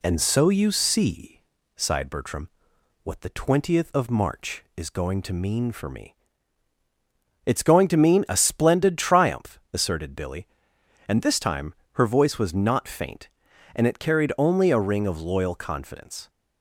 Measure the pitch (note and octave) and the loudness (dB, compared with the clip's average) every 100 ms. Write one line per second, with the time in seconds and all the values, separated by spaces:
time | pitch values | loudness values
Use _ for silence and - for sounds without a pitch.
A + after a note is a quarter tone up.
0 | F2 E2 - C3+ E3 G3+ G#3 G3 - - | -2 -2 0 2 2 2 0 0 -2 0
1 | D#3 - - _ _ _ _ - - D2 | 0 -2 -14 _ _ _ _ -8 -4 -2
2 | C2+ D2+ - D2 D2+ _ _ _ _ _ | -2 -8 -8 -10 -12 _ _ _ _ _
3 | - - - - - C#3 - E3+ D#3+ C#3+ | -12 -10 -10 -8 0 0 2 -2 0 -4
4 | A#2+ A2+ F2+ - - - _ - E2 - | -2 -2 -2 -4 -12 -12 _ -12 -8 -4
5 | F2+ G2 - F2+ F#2+ A2+ A#2+ A2 C#2+ B1 | -4 -4 -4 -6 -4 -2 -4 -6 -12 -12
6 | G#1 _ _ _ _ _ _ _ _ _ | -18 _ _ _ _ _ _ _ _ _
7 | _ _ _ _ - A#2+ - E3+ F#3+ D#3+ | _ _ _ _ -4 0 4 6 6 4
8 | D#3+ F#3 - G2 - - D#3+ F3 F#3+ F3 | 6 4 2 0 -2 2 4 4 2 0
9 | - F3+ D#3 C2 - - _ - - E2 | 4 4 4 -2 -14 -20 _ -6 -2 -4
10 | D2 C#2 C#2 D2 - _ _ _ _ _ | -6 -10 -10 -10 -14 _ _ _ _ _
11 | - G#2+ D4 C#4 - C#2+ D2+ - _ - | 0 2 2 0 -2 -2 -6 -14 _ -2
12 | A#2 B2+ C#3+ - G2 F#2 G#2 B2+ - - | 2 4 2 0 -2 0 0 0 -4 -10
13 | - - - _ _ _ - - A#2+ - | -10 -12 -20 _ _ _ -12 -2 0 0
14 | D#3+ D#3 D3+ - D3+ F#3 F#3 A#2+ G2 G#2 | -2 0 0 0 2 4 4 4 2 0
15 | G#2 D#2+ E2 F#2+ F#2 F2 - C#2+ - - | 0 -4 -2 0 -2 -4 -8 -8 -10 -18
16 | - - - _ _ _ | -16 -16 -18 _ _ _